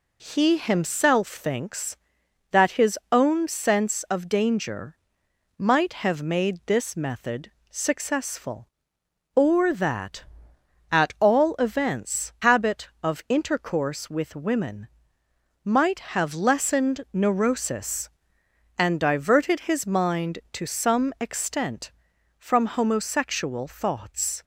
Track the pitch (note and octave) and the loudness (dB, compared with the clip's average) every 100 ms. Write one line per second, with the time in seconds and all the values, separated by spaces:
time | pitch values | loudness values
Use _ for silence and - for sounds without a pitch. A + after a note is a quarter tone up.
0 | _ _ - - D#4 E4 - F#3 D#3+ - | _ _ -6 0 2 2 2 0 0 0
1 | D4+ B3 G3 - D#3 B2+ E3+ - - - | 4 4 0 -6 -4 -4 -6 -10 -12 -14
2 | _ _ _ _ _ F#3+ F#3+ - A3 - | _ _ _ _ _ 4 4 4 2 2
3 | _ A#3+ C#4+ D#4+ E4 - - G#3 G#3+ - | _ 4 4 2 -2 -2 0 2 0 -4
4 | - F#3+ F3 G#3 A3+ A3+ - G2+ C#3 _ | -4 -6 0 0 2 0 -4 -10 -12 _
5 | _ _ _ _ _ - G3 C4 F4+ - | _ _ _ _ _ -4 2 2 2 -2
6 | G3 D#3 D3+ F3 F#3+ F3+ - G#3+ - E3+ | -2 -2 -2 0 0 -4 -2 -2 0 -6
7 | D3 A#2+ B2 A#2+ - _ _ - - - | -4 -6 -6 -8 -10 _ _ -4 -2 -2
8 | - C#4+ - - - A2 - _ _ _ | -2 -4 -4 -10 -10 -10 -14 _ _ _
9 | _ _ _ - C#4+ E4+ F4+ A3+ F3 A2+ | _ _ _ 2 4 4 2 2 -2 -2
10 | F#2+ - - - - _ _ _ _ E3 | -8 -14 -18 -20 -20 _ _ _ _ 2
11 | D#3 - G#3+ A#3+ D#4+ - A#3+ C#4 C#4 - | 2 4 4 6 4 2 -2 0 -2 -2
12 | - - - _ A#3+ B3 G#3+ G#3 - _ | -6 -8 -8 _ 4 4 2 -4 -10 _
13 | D#3+ D3+ - C4+ - D4+ - E3 C#3 D3 | -4 -4 0 -2 0 -4 -2 -2 -2 -6
14 | - D#3 D#3 D3+ D#3+ A#3+ C#3+ G#2 G#2+ _ | -8 -6 -6 -6 -2 -2 -2 -8 -16 _
15 | _ _ _ _ _ _ G3+ A#3 E4 F#4+ | _ _ _ _ _ _ 0 2 2 -2
16 | - G3 D#3+ D#3 G#3+ C#4 - C#4 C4 C4+ | -6 -4 -2 0 2 2 0 0 0 -2
17 | - F#3 G#3 F#3+ A3+ B3+ - A2 - - | -4 0 2 2 0 0 -4 -8 -6 -8
18 | - _ _ _ _ _ _ - F3 E3 | -10 _ _ _ _ _ _ 0 0 2
19 | D3+ D3 D3 C4 C#4+ E4+ - D#4 G3+ F#3+ | 2 2 4 4 4 -2 0 -2 0 0
20 | F3+ E3+ E3 E3 _ - E3+ - A#3+ A#3+ | 0 0 -4 -8 _ -12 -8 -2 2 2
21 | C4 - A#3+ - - D4 A3 A2 - _ | 0 -4 -8 -6 -6 -4 -4 -6 -14 _
22 | _ _ _ _ - B3 A3+ - A3 A3 | _ _ _ _ 0 2 2 0 0 0
23 | - D4 C#4 - C#3+ B2 C3+ - G#3 B2+ | -2 -4 -4 -6 -4 -6 -8 -4 -4 -4
24 | G#2 - - - | -10 -6 -6 -6